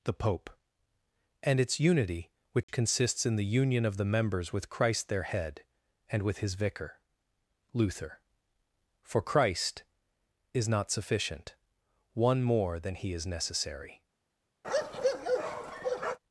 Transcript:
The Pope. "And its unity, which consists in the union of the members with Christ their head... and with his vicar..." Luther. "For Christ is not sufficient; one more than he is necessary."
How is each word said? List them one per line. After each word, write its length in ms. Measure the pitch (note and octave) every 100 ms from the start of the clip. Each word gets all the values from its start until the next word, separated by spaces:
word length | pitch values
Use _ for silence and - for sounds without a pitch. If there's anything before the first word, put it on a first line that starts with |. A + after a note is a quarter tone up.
The 100 | -
Pope. 360 | - A2 E2+ - - _ _ _ _ _ _ _ _
"And 160 | D3 C3
its 180 | B2+ -
unity, 540 | D#3 E3+ F#2+ E2+ - _ _
which 200 | B2 -
consists 540 | - A2+ - B2 - A#2+
in 100 | A2
the 80 |
union 400 | G2+ A#2+ C3+ B2
of 140 | A2+ G2
the 80 | G2+
members 440 | A2 A2 F#2 E2+
with 180 | G2+ -
Christ 400 | - A#2+ G#2+ -
their 140 | G2
head... 400 | - G2+ D#2 D2 _ _ _ _ _
and 140 | A2
with 160 | G2+ G2
his 160 | G#2
vicar..." 480 | F#2 G#2 - D#2 - _ _ _ _ _ _ _
Luther. 480 | A#2+ G#2 - D2+ - _ _ _ _ _ _ _ _
"For 200 | - A#2
Christ 600 | - D3+ A#2 F2 - - - _ _ _ _ _ _
is 160 | C3 A2
not 200 | A2 G2+
sufficient; 640 | - - G#2+ - D2+ - _ _ _ _ _ _
one 280 | A2+ A#2+ C3
more 380 | B2 A#2 F#2 E2+
than 160 | F#2+ F2+
he 160 | G2
is 140 | F2 F2
necessary." 760 | E2+ - - D#2 C#2 C#2+ - _ _ _ _ _ _ - C#5 - - C5 F4 F4 B4+ - - - - B4+ B4 C5 B4+ _